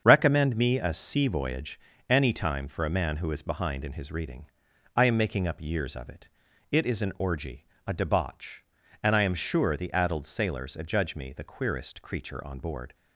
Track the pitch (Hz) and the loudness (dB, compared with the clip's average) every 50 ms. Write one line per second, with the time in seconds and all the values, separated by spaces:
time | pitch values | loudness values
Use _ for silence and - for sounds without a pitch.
0 | _ 110 120 123 - 143 143 147 143 139 117 110 120 120 127 127 90 87 85 - | _ 10 8 10 8 4 4 6 4 2 2 2 2 2 2 2 0 0 0 0
1 | - - - 139 143 123 87 73 65 65 64 64 - - - - - - - _ | -2 0 0 2 0 2 0 -2 -2 -2 -4 -6 -8 -10 -14 -16 -20 -20 -20 _
2 | _ - 123 139 139 123 98 - - 80 71 69 69 69 - - 80 76 85 95 | _ 2 2 4 4 2 0 0 -2 -2 -2 -2 -6 -6 -4 -2 -2 0 0 0
3 | 87 78 78 78 87 80 78 71 - - 78 - 92 80 69 67 69 71 69 78 | 0 0 -2 -2 -2 -2 -2 -4 -4 -6 -4 -2 -2 -4 -2 -4 -6 -6 -8 -8
4 | 71 73 78 82 82 69 62 64 71 _ _ _ _ _ _ _ _ _ _ 120 | -8 -6 -6 -6 -6 -6 -10 -14 -16 _ _ _ _ _ _ _ _ _ _ 4
5 | 127 123 113 113 110 104 - 101 90 85 78 - 80 76 82 80 71 64 - 64 | 4 4 4 2 0 0 0 0 0 0 -2 -4 -4 -2 -2 -2 -2 -4 -6 -10
6 | 62 - - - - - _ _ _ _ _ _ _ _ - 156 - 120 117 92 | -12 -12 -14 -18 -20 -20 _ _ _ _ _ _ _ _ 0 0 0 0 -2 0
7 | 107 98 - - 95 92 85 71 - 69 62 65 _ _ _ _ _ - 92 90 | -2 -4 -2 -2 0 0 0 -2 -4 -10 -12 -14 _ _ _ _ _ -6 -2 -2
8 | 98 76 104 92 71 - - _ - - - - _ _ _ _ _ _ - - | 0 2 2 0 0 -2 -10 _ -16 -16 -16 -18 _ _ _ _ _ _ -16 -2
9 | - 107 110 107 101 92 90 82 - - - 170 135 87 76 71 90 - 71 90 | 0 2 4 4 4 2 2 0 -2 0 0 2 2 2 0 -2 -4 -2 0 0
10 | 90 85 85 76 73 - - - 110 92 73 64 65 - - - 78 76 - 104 | 2 2 0 -2 -4 -6 -2 -2 -2 -2 -2 -4 -6 -8 -8 -8 -6 0 0 0
11 | 95 82 - 76 67 65 67 - - - - - 135 117 76 64 - - - - | 0 0 -4 -8 -10 -10 -10 -12 -14 -14 -8 -4 -4 -2 -2 -4 -6 -8 -12 -12
12 | - - - 78 - - - - - 71 69 67 76 82 76 64 62 62 - _ | -10 -8 -8 -8 -6 -8 -10 -10 -10 -8 -10 -6 -6 -6 -6 -6 -10 -12 -16 _
13 | _ _ _ | _ _ _